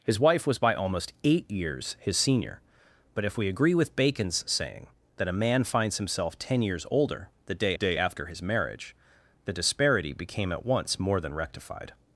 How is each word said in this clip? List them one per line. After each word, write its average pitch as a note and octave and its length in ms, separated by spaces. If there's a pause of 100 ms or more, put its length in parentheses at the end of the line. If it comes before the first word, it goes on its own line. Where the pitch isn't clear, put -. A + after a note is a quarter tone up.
His A2 160
wife D#3+ 280
was C3 100
by A#2 160
almost F#2 400 (100)
eight D3+ 260
years E2 500
his F#2+ 180
senior, - 440 (520)
but G#2 120
if G#2 120
we G#2+ 100
agree C#3 280
with E3 200
Bacon's - 540
saying, - 380 (300)
that F#2+ 100
a F2+ 60
man A#2 300
finds A2 340
himself F#2 420
ten B2+ 220
years F#2+ 280
older C#3 400 (160)
the G2 80
day F2+ 240
day E2+ 260
after F2 280
his E2+ 160
marriage, F2+ 540 (500)
the G2+ 60
disparity F2+ 640
became F2+ 380
at E2 120
once A#2+ 360
more F#2+ 200
than D2 140
rectified. - 600 (220)